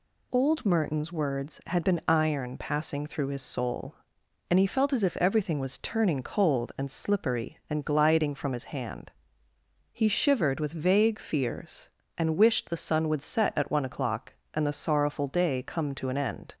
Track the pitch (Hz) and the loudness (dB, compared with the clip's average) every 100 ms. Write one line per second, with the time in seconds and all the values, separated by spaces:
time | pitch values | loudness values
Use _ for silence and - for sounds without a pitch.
0 | _ _ _ 247 277 311 202 170 151 156 | _ _ _ 2 2 2 2 2 2 -2
1 | 156 170 143 139 143 - - 202 - 175 | -2 -2 -2 -2 -4 -10 -2 0 2 0
2 | - 160 156 147 123 123 - 147 - 143 | 2 2 2 0 -4 -8 -4 -4 -4 -6
3 | 147 - 139 139 - - 123 - 135 - | -4 -4 -2 -2 -4 -2 -2 -2 -8 -14
4 | _ _ _ _ _ 180 196 - 277 240 | _ _ _ _ _ 2 4 2 2 2
5 | 190 - 185 220 196 147 135 - - 226 | 0 2 2 2 0 -2 -4 -6 -4 0
6 | 208 139 127 - 185 131 117 - 139 - | 2 0 -2 2 4 2 0 -4 -4 -4
7 | - 202 - 123 113 - _ 151 139 147 | 0 0 0 -2 -4 -12 _ -4 0 4
8 | 156 160 147 143 143 123 - 143 117 60 | 4 4 2 -2 -4 -4 -6 -6 -6 -8
9 | - _ _ _ _ _ _ _ _ - | -14 _ _ _ _ _ _ _ _ -2
10 | 214 - 294 262 151 135 151 160 170 202 | 0 2 2 4 2 0 -2 0 2 4
11 | 220 220 - 143 120 151 175 - - _ | 4 0 -4 -2 -2 -4 -10 -16 -16 _
12 | _ - 160 160 226 - - 165 - 160 | _ -2 0 4 4 4 -4 -4 0 0
13 | 160 151 - - 208 - - 151 131 - | 2 -2 -2 0 0 0 0 -2 -2 -2
14 | 127 110 - _ _ - 147 143 - 151 | -2 -2 -6 _ _ -2 0 0 0 2
15 | 147 - 139 175 175 131 127 - 151 135 | 2 0 -2 0 0 0 -4 -4 -2 -2
16 | 131 135 127 90 - - | -2 -2 -2 -6 -12 -18